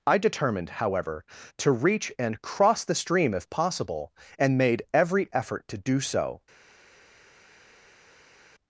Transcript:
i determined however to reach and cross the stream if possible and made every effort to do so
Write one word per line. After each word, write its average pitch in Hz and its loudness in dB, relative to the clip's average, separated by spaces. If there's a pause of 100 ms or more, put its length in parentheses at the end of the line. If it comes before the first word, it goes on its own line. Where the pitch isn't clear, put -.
i 156 4
determined 127 0
however 87 -2 (340)
to 143 4
reach 165 0
and 113 -2
cross - 2
the 170 0
stream 165 0
if 87 -6
possible 104 -4 (260)
and 135 2
made 123 2
every 175 2
effort - -4
to 113 -8
do 131 -2
so 76 -4 (2250)